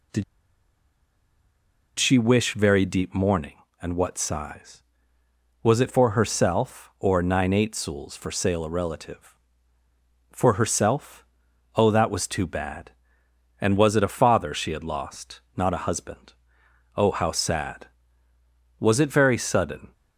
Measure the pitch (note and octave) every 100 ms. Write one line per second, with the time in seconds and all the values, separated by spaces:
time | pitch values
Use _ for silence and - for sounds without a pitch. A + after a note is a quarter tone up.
0 | _ - - _ _ _ _ _ _ _
1 | _ _ _ _ _ _ _ _ _ -
2 | - B2+ A2+ B2 - G#2 G#2 G2 F#2+ F#2+
3 | F#2 F#2+ G2 F#2+ C#2+ _ _ _ E2+ F2
4 | F2+ - - - D2 D2 - - _ _
5 | _ _ _ _ _ _ A2+ A2+ B2+ -
6 | B2 A2 G2+ - G2+ F2+ C3+ - - _
7 | G2+ F#2 F2+ F#2 F#2 G2+ A2 - - C#2+
8 | - - E2 - G2 E2+ D#2 E2+ E2+ D2+
9 | - - - _ _ _ _ _ _ _
10 | _ _ _ - C3 G#2+ A2+ - G#2+ C#3+
11 | - - _ _ _ _ _ - A2+ G#2+
12 | A#2 G2 - - F2 D#2 C#2+ C#2+ - _
13 | _ _ _ _ _ _ G2+ G2 G#2+ G#2+
14 | G2 - B2 A2+ E2+ D2 - D#2+ E2 D2
15 | C2+ - - - _ - F#2 F2 - E2+
16 | - - - _ _ _ _ _ _ -
17 | G2+ - E2+ - - D#2+ C#2 - - _
18 | _ _ _ _ _ _ _ _ A2 A2+
19 | D3+ D3 C3+ A2+ - G2+ E2 D2+ - _
20 | _